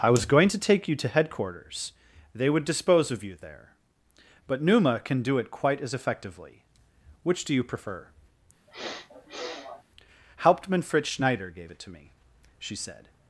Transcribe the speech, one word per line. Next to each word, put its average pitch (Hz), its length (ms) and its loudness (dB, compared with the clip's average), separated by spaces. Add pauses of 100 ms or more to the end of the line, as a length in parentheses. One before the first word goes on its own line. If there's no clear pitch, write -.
"I 117 60 6
was 120 160 4
going 160 240 6
to 202 100 0
take 202 300 2
you 156 80 0
to 127 140 -4
headquarters. 104 800 -4 (420)
They 127 160 0
would 151 140 2
dispose 165 480 2
of 110 100 -4
you 95 140 -12
there; 78 360 -20 (760)
but 131 140 -4
Numa 160 400 4
can 131 220 -2
do 135 160 2
it 110 120 -4
quite 139 300 0
as 127 120 -6
effectively. 90 720 -8 (600)
Which 175 200 -2
do 156 100 -2
you 127 120 2
prefer?" 92 420 -10 (2250)
"Hauptmann 175 440 2
Fritz - 260 -2
Schneider 117 440 -2
gave 85 200 -16
it 85 100 -20
to - 100 -16
me," 76 240 -20 (440)
she - 160 -12
said. - 360 -12 (200)